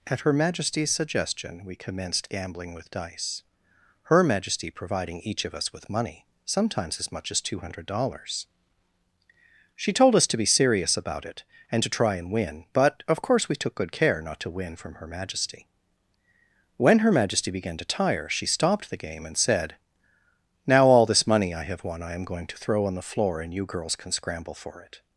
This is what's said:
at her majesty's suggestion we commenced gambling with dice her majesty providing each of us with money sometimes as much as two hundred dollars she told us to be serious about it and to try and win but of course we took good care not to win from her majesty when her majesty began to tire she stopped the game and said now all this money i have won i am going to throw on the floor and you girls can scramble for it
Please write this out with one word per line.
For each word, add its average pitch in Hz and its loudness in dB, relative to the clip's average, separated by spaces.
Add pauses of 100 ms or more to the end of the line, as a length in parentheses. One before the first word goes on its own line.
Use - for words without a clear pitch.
at 135 -2
her 151 2
majesty's 156 0
suggestion 87 -4
we 92 -12
commenced 92 -6
gambling 90 -8
with 82 -16
dice - -8 (600)
her 175 4
majesty 98 -2
providing 90 -6
each 107 -6
of 85 -8
us 78 -6
with - -16
money 104 -6 (180)
sometimes 190 -2
as - -6
much 82 -8
as 82 -2
two - -6
hundred 85 -12
dollars 104 -6 (1300)
she - -2
told 262 8
us 170 8
to - -2
be 110 0
serious 110 4
about 78 -6
it - -16 (280)
and 113 2
to - -2
try 107 2
and 87 -6
win 85 -2
but 139 4
of 160 2
course 247 2
we 147 0
took - -4
good 90 -2
care 107 2
not 80 -8
to 87 -6
win 85 -6
from 82 -14
her 80 -14
majesty - -8 (1120)
when 180 6
her 220 4
majesty 104 2
began 90 -6
to 82 -10
tire 92 -2
she - -4
stopped - 0
the 117 -8
game 80 -10
and 80 -10
said 87 0 (880)
now 131 8
all 123 10
this - 2
money 101 2
i 80 -6
have 87 -8
won 85 -6
i 85 -8
am 90 -4
going 87 -6
to - -14
throw 104 0
on 95 0
the 90 -6
floor 90 -2
and 85 -8
you 95 -2
girls 82 -6
can - -12
scramble 82 -6
for - -14
it - -20 (160)